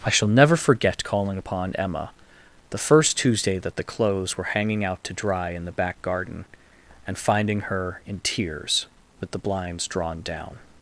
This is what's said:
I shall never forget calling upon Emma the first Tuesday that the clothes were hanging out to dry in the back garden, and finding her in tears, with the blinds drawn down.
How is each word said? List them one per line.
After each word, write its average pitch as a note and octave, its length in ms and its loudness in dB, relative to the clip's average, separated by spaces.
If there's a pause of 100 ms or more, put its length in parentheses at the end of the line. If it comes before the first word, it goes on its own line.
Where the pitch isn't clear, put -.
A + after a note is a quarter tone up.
I - 60 0
shall - 180 4
never C#3 280 8
forget A#2+ 500 2
calling G2 340 -2
upon F#2+ 400 -4
Emma E2+ 340 -4 (600)
the - 80 -6
first - 400 6
Tuesday G#2 400 2
that F#2 180 -6
the - 80 -2
clothes G2 540 0
were F#2 160 -4
hanging G#2+ 300 0
out F#2 200 -4
to - 100 -8
dry F2+ 420 -2
in E2+ 80 -8
the E2+ 80 -8
back F2+ 300 -4
garden, F#2 420 -6 (640)
and F#2 100 -6
finding G#2 440 2
her F#2 440 -4
in G2 160 -8
tears, - 640 -4 (340)
with F#2 120 -8
the F#2+ 80 -6
blinds F2+ 480 -4
drawn E2 340 -4
down. E2 380 -10 (220)